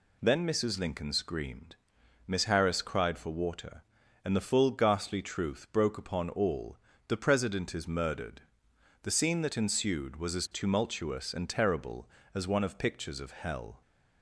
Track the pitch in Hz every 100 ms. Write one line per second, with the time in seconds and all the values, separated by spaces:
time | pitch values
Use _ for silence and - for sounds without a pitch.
0 | _ _ 104 151 175 156 120 95 87 73
1 | 76 69 - 82 69 62 - - _ _
2 | - _ - 92 - 98 95 87 - 101
3 | 87 82 85 80 87 82 78 - _ _
4 | _ _ 101 98 - 131 135 117 110 98
5 | - 101 - - 80 69 - 110 107 -
6 | - 92 85 - 98 69 57 - _ _
7 | - 113 - 135 120 98 87 85 82 85
8 | 82 73 57 - - _ _ _ _ _
9 | - - 160 170 151 - 104 - 107 80
10 | 67 71 85 90 - - 98 98 - -
11 | 78 65 - 85 87 - 107 80 62 60
12 | - - - 101 90 101 98 - 120 -
13 | - 67 67 - 87 67 57 55 _ _
14 | _ _